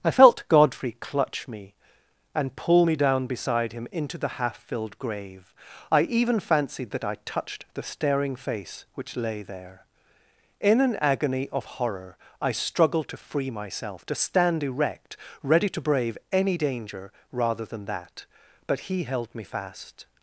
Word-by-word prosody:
I - - +4
felt 260 -2 +10
Godfrey 145 -6 +5
clutch 140 +2 -2
me 100 -5 -11 0.6
and 135 -4 -2
pull 170 +5 +5
me 165 -1 +3
down 135 -3 +2
beside 120 -3 -1
him 120 0 -8
into 150 -5 -4
the - - -4
half 120 -2 -3
filled 110 -3 -6
grave; 100 -6 -8 0.4
I - - +7
even 235 -1 +2
fancied 145 - 0
that - - -4
I - - -3
touched - - -5
the - - -6
staring 140 -2 -1
face 105 - -7
which - - -9
lay 110 -3 -3
there. 95 -1 -13 0.8
In 215 +4 +6
an 260 -4 +3
agony 135 -2 +1
of 135 - -3
horror 95 -7 -5 0.3
I - - +1
struggled 160 -1 +2
to - - -8
free 135 -3 -4
myself, 105 -4 -8
to - - -2
stand 175 -4 +2
erect, 140 +2 -3 0.3
ready 165 +8 +4
to 170 - -5
brave 130 -7 0
any 190 -1 +2
danger 110 - -4 0.2
rather 115 -2 -1
than 105 -1 -9
that, 90 -5 -8 0.4
but - - -2
he 185 -1 -2
held 125 -4 -5
me 115 - -7
fast. - - -10
130 Hz, 160 wpm, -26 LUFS, 110-155 Hz, 0.8 s, felt